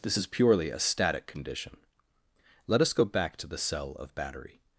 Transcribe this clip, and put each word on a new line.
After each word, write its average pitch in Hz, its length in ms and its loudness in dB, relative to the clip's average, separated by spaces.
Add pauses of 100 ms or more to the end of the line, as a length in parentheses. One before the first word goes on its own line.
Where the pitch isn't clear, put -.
This 107 140 -2
is 101 100 -2
purely 101 440 4
a 60 100 -8
static - 460 0
condition. - 500 -10 (880)
Let 113 140 4
us - 140 4
go - 100 4
back 92 340 0
to - 80 -12
the 76 120 -8
cell 71 420 -6
of 67 140 -14
battery. 69 460 -10 (180)